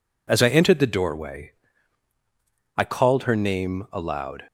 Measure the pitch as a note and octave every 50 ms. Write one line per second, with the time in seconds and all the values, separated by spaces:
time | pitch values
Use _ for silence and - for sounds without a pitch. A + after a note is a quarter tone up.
0 | _ _ _ _ _ - A2+ A2 A#2+ A#2+ B2+ D#3+ F3 - F#3 C#3+ C#3+ A#2+ G2 G2
1 | F#2 E2+ D2+ D#2 D#2 C#2 C#2 C#2+ C#2 - _ _ _ _ _ _ _ _ _ _
2 | _ _ _ _ _ _ _ _ _ _ _ _ _ _ _ - G#2 - - -
3 | C3+ B2+ C3 C3 - B2 A2+ G#2+ G#2 G2+ F#2+ F#2 F#2 F#2 F#2 F#2 F#2+ _ - G2
4 | E2 E2 D2 C#2+ C#2 C2 C2+ C#2 - _